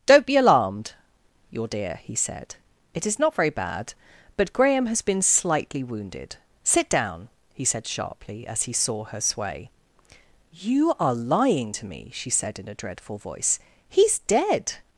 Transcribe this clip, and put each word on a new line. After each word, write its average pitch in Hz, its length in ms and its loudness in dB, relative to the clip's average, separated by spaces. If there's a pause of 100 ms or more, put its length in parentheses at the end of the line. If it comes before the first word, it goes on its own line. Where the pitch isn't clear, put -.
"Don't 277 200 8
be 277 120 2
alarmed, 113 560 4 (560)
your 113 180 -6
dear," 101 360 -6
he 98 120 -10
said. - 400 -6 (380)
"It - 120 -6
is 214 140 -2
not 302 160 2
very 160 140 2
bad. 92 440 -6 (440)
But 196 160 0
Graham 262 340 4
has 226 140 -2
been 190 200 0
slightly 151 640 0
wounded. 104 540 -10 (260)
Sit - 260 2
down," 104 400 -2 (240)
he 135 120 -6
said 120 220 -2
sharply, - 600 -8
as - 160 -6
he 123 100 -6
saw 110 320 -2
her 107 160 -10
sway. 95 480 -4 (840)
"You 262 480 0
are 143 140 2
lying 127 600 0
to 107 140 -10
me," 95 280 -12
she - 160 -10
said - 300 -2
in 98 80 -12
a 104 80 -12
dreadful 101 420 -10
voice. - 420 -4 (300)
"He's 415 300 4
dead!" - 560 0 (220)